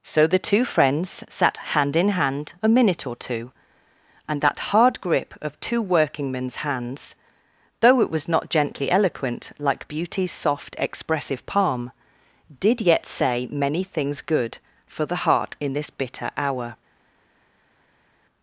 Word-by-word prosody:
So 155 0 +4
the 185 +4 +2
two 210 +5 +3
friends 155 - +2
sat - - +2
hand 145 0 0
in 175 +5 +4
hand 145 -6 -1
a 220 - +4
minute 225 - +4
or 120 -2 -6
two; 120 0 -6 0.8
and 150 -2 -3
that 145 - +1
hard 235 +4 +5
grip 175 -4 -1
of 150 -1 -7
two 235 0 -1
workingmen's 145 - -1
hands, 130 -1 -4 0.7
though 245 +1 +7
it - - +2
was 160 +1 -2
not 165 -1 0
gently 145 -3 0
eloquent 175 -10 0
like 140 -2 -1
beauty's 175 +4 -2
soft, 145 -2 0
expressive 145 -4 -1
palm, 130 -12 0 0.7
did 230 +4 +3
yet 170 -5 +4
say 125 0 0
many 145 +5 -1
things 145 -6 -2
good 140 -8 -1 0.3
for - - -4
the - - -4
heart - - +1
in 140 -2 -3
this 150 +1 -2
bitter 130 -2 -5
hour. 125 -5 -3
150 Hz, 145 wpm, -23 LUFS, 135-185 Hz, 0.8 s, though